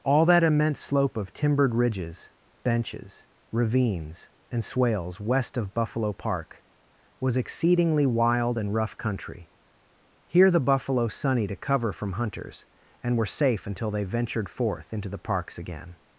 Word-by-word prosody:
All 145 +4 +5
that 175 0 +7
immense 155 -2 +3
slope 140 -2 +1
of 100 -4 -5
timbered 140 -1 +2
ridges, 100 -9 -2 0.3
benches, 120 -2 -3 0.3
ravines, 110 -9 -1 0.2
and 115 -3 -2
swales 105 -7 -1
west 125 +4 0
of 105 -4 -4
Buffalo 115 -2 -1
Park 100 - -6 0.5
was 130 -1 +1
exceedingly 165 +2 +3
wild 120 0 +2
and 105 -2 -2
rough 110 -2 -1
country. 95 -5 -7 0.8
Here 185 +2 +7
the 170 -7 +2
buffalo 135 -3 +2
sunny 125 -4 0
to 100 - -6
cover 120 -5 0
from 100 -2 -6
hunters, 110 -1 -6 0.4
and 120 -1 +1
were 115 - +1
safe 125 -3 +1
until 100 +2 -4
they 105 -1 -2
ventured 115 0 -2
forth 110 0 -4
into 105 -2 -5
the 100 - -7
parks 95 -6 -4
again. 85 0 -11
115 Hz, 150 wpm, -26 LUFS, 105-135 Hz, 0.8 s, that